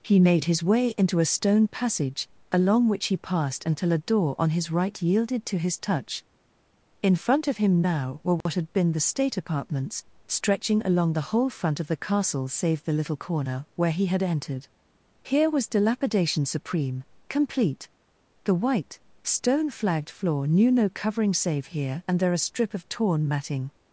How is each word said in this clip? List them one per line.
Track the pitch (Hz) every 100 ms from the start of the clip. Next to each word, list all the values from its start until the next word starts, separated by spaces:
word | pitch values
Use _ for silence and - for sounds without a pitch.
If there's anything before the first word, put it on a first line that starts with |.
He | - 196
made | 180 170
his | 160 165
way | 170 233 247 -
into | 190 170
a |
stone | 165 - 202 208 214
passage, | - 240 - 135 135 - - _
along | 180 185 226 240
which | 202 -
he | 185
passed | - 175 139 -
until | - 156 175
a | 160
door | - 220 156 -
on | 165
his | 165 165
right | 165 190 -
yielded | 170 202 226 254 -
to | 180
his | 175 -
touch. | - 156 - - _ _ _ _ _ _ _ _
In | 196
front | 180 - 285 294
of | 214
him | 208 175
now | 180 160 131 -
were | 180
what | 170 175
had | 180 160
been | 196 170
the | 156
state | - - 269 -
apartments, | - 151 - 139 139 - - - -
stretching | - - 196 - 214
along | 196 175 165
the | 156 143
whole | 226 262
front | - 165 147
of | 156
the | 165
castle | - 202 185 139 131
save | - 170 156
the | -
little | 151 156 151
corner | - 165 131 127 147
where | - 170
he | 160
had | 190 185
entered. | 185 156 - 131 - _ _ _ _ _
Here | - 277 311
was | 302 -
dilapidation | 208 208 247 254 208 165 -
supreme, | 143 151 - 170 135 127 - - _
complete. | 285 294 - 190 131 - _ _ _ _ _
The | -
white, | 175 240 233 - - - -
stone | - - 240 285 311
flagged | - 202 160 151
floor | - 185 143 139
knew | 170 240
no | 247 202
covering | - 214 214 208
save | 180 180 147 -
here | 156 135 139 -
and | 180
there | 180
a | 170
strip | - - 226
of | 190 -
torn | - 220 156 151
matting. | 143 - 139 131 _ _